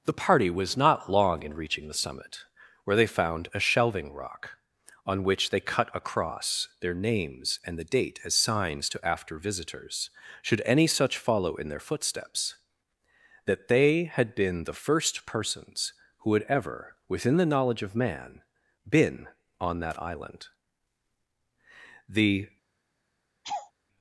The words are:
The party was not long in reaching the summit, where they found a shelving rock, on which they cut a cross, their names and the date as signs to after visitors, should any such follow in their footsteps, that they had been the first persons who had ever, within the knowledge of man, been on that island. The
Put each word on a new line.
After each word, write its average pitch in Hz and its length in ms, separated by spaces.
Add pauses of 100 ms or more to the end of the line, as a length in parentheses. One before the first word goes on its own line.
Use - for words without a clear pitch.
The 156 80
party 127 360
was 92 280
not 143 340
long 95 320
in 76 100
reaching 78 340
the 76 60
summit, - 520 (400)
where 101 100
they 113 100
found 85 480
a 101 60
shelving 101 520
rock, - 460 (480)
on 98 180
which 95 280
they 101 80
cut - 340
a - 60
cross, - 720 (120)
their 90 140
names 90 680
and 87 140
the 82 60
date 92 420
as 85 80
signs 87 560
to - 180
after 82 300
visitors, 85 720 (320)
should 104 240
any 151 220
such - 320
follow 98 360
in 76 140
their 73 100
footsteps, - 760 (880)
that - 220
they 147 380
had 123 280
been 90 300
the 78 100
first - 540
persons - 680 (260)
who 107 140
had 104 100
ever, 87 520 (120)
within 123 300
the 185 80
knowledge 131 380
of 98 120
man, 85 460 (480)
been 101 380 (300)
on 87 240
that 78 200
island. 80 460 (1600)
The 98 420 (1500)